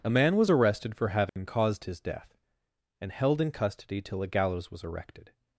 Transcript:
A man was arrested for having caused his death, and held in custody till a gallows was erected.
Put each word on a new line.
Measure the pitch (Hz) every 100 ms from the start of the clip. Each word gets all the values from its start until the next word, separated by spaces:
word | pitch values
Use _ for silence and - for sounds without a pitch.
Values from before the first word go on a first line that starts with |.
A | 113
man | 123 147
was | 202 214
arrested | 151 110 107 117 107
for | 110
having | 101 98 95 95
caused | 117 110 104
his | - 87
death, | 92 - - _ _ _ _ _ _ _
and | 98
held | - 135 151
in | 156
custody | - 104 - - 98
till | - 95
a | 95
gallows | 98 95 90 -
was | 87
erected. | 85 85 - - - _ _